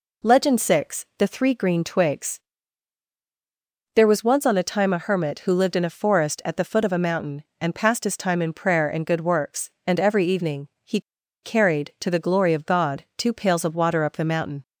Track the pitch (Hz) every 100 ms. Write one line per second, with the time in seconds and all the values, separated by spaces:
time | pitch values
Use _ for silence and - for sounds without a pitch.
0 | _ _ 214 262 294 240 - 160 - -
1 | - _ 202 - 262 240 190 170 165 -
2 | 165 135 - - _ _ _ _ _ _
3 | _ _ _ _ _ _ _ _ _ -
4 | 220 208 226 277 277 196 180 208 196 175
5 | - 190 151 147 - 180 185 180 170 -
6 | 208 190 151 - - 160 175 220 220 175
7 | 175 165 151 143 _ _ 170 - 220 233
8 | 208 - 185 175 165 - 196 170 151 160
9 | 156 165 165 170 143 - - _ - 180
10 | 202 208 175 185 165 139 143 _ _ 208
11 | _ _ _ _ - 226 196 151 147 _
12 | 196 170 175 190 180 156 - 180 156 139
13 | _ - 233 226 196 175 170 160 170 165
14 | 151 - 160 160 151 143 - _